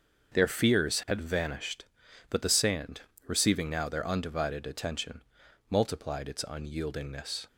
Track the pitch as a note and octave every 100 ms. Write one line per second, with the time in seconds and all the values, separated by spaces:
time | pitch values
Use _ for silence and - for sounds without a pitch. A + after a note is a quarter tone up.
0 | _ _ _ F#2+ F2+ - A#2 A#2 D2+ -
1 | - G#2 E2 F2 D#2+ C#2+ - - - _
2 | - - _ - F#2 - G#2+ F2+ C#2+ -
3 | - - - F2 G#2+ F2+ D#2+ D#2+ D2+ D2+
4 | - F#2+ E2 D#2 D2+ C#2+ D2+ - E2+ D#2
5 | - - _ _ - _ _ F#2+ A2+ F2
6 | - C#2+ C#2+ - - D2+ D2 D#2 D#2 D2
7 | C#2+ C#2 - - -